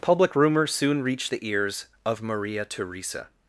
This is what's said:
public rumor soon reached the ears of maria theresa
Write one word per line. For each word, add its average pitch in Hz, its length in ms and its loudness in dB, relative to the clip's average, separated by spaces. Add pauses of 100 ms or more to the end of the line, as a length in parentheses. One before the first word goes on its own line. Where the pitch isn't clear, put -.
public 175 340 4
rumor 156 300 4
soon 143 380 0
reached 127 280 -4
the - 160 -4
ears 101 420 -2 (180)
of 110 160 -2
maria 104 420 -4
theresa 90 640 -8 (200)